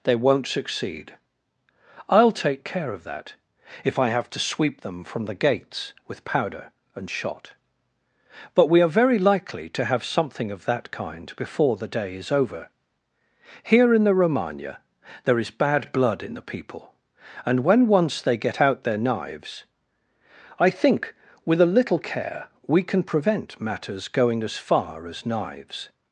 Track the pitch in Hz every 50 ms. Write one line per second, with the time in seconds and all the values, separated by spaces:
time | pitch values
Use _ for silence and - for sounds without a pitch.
0 | _ - 123 117 120 135 139 139 131 - - 147 135 - - - 127 98 80 78
1 | 76 - - _ _ _ _ _ _ _ _ _ _ _ _ _ _ _ - -
2 | - - 190 208 233 233 - - - 156 139 127 _ - - 185 160 123 101 87
3 | 85 82 71 78 - - - _ _ _ _ _ _ - - - - 139 - -
4 | 131 117 113 120 117 _ - - - - - - 160 147 - _ - 104 90 87
5 | 87 - - 113 110 101 101 - - 147 120 87 - _ - - - - - _
6 | _ - 101 - _ - - 143 113 98 - - - - _ _ _ _ _ 98
7 | 98 90 - - - 92 - - - - - _ _ _ _ _ _ _ _ _
8 | _ _ _ _ _ _ - - - - _ - 170 147 170 170 175 165 151 214
9 | 247 262 254 208 185 196 202 185 - - - 82 80 82 - - 123 104 127 120
10 | - - - 175 165 131 - - 123 104 101 90 - - 120 120 _ - - -
11 | 104 80 80 82 85 78 - - 131 - - - 156 135 113 98 110 98 - 120
12 | 104 92 92 95 92 - 147 143 131 104 90 82 80 _ _ _ _ _ _ _
13 | _ _ _ _ _ _ _ _ _ - - - _ - 220 240 247 240 233 220
14 | 214 208 190 185 180 170 147 113 87 78 76 71 71 69 71 - _ _ _ _
15 | _ - - - _ 131 123 117 110 - _ _ 151 143 147 143 - - - 135
16 | 131 117 101 87 101 104 - - _ - - 92 - - - 82 - - _ _
17 | _ _ _ _ - - - - - 123 127 127 123 160 202 247 254 214 208 185
18 | 170 151 - - - 139 120 110 - 120 - - 147 139 127 - - 120 107 104
19 | 117 127 120 92 71 73 78 78 - - - - - _ _ _ _ _ _ _
20 | _ _ _ _ _ _ _ - - - - - 175 185 180 - - 285 196 -
21 | - - - _ _ _ _ _ _ 165 165 165 175 170 185 240 254 - 185 156
22 | - - - 123 - - - - - _ _ _ _ - 143 190 185 - - 190
23 | 175 - - 156 143 214 220 165 - - - _ 110 110 101 - - - 104 95
24 | - - - 135 123 120 117 113 110 107 - - - - 175 139 95 82 82 80
25 | 82 85 80 - - 117 117 110 98 76 71 69 69 _ - - - - _ _
26 | _ _